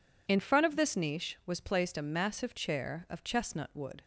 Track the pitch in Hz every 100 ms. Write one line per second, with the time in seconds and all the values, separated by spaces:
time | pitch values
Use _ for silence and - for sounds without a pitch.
0 | _ _ - 196 - 277 320 294 302 190
1 | 156 156 - - - 175 - 190 180 -
2 | 147 165 202 - 240 - - 147 - 156
3 | 180 165 - 240 - 160 139 147 135 143